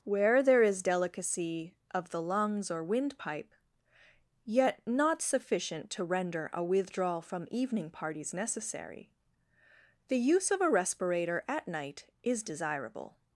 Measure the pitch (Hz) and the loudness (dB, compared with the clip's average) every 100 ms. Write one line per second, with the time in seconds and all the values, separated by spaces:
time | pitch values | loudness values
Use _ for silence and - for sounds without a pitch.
0 | - 202 202 254 269 254 220 190 185 180 | 0 4 6 6 8 8 6 4 0 0
1 | 180 - 180 - 165 165 165 _ _ 185 | 0 -4 -4 -2 -2 -4 -8 _ _ -6
2 | 175 170 165 202 214 208 190 165 165 233 | -4 -6 -2 0 0 -2 -4 -6 -2 0
3 | 277 - 160 151 - _ _ _ _ _ | -2 -6 -8 -8 -10 _ _ _ _ _
4 | - _ _ _ - 233 262 - - 247 | -20 _ _ _ 0 4 4 0 -4 2
5 | 311 311 - 254 - 185 - 160 - - | 2 2 0 -2 0 -2 -2 -8 -8 -6
6 | 170 185 180 170 156 170 175 190 190 - | -2 0 -2 -4 -6 -4 0 0 0 -2
7 | 180 170 - 180 170 233 254 208 160 - | -2 -2 -6 -8 -4 -4 -2 -2 -4 -6
8 | 156 156 147 175 226 - - 151 82 - | -6 -6 -6 -6 -4 -4 -6 -10 -12 -16
9 | - _ _ _ _ _ _ - _ _ | -20 _ _ _ _ _ _ -20 _ _
10 | _ 262 247 359 - 392 349 208 185 - | _ 0 4 4 4 2 4 4 2 -2
11 | 180 175 170 170 - 302 196 160 143 - | 0 0 0 -2 -2 -6 -4 -8 -8 -12
12 | - _ 240 240 220 151 160 143 - - | -20 _ -4 -4 -4 -4 -4 -4 -6 -10
13 | - _ _ | -14 _ _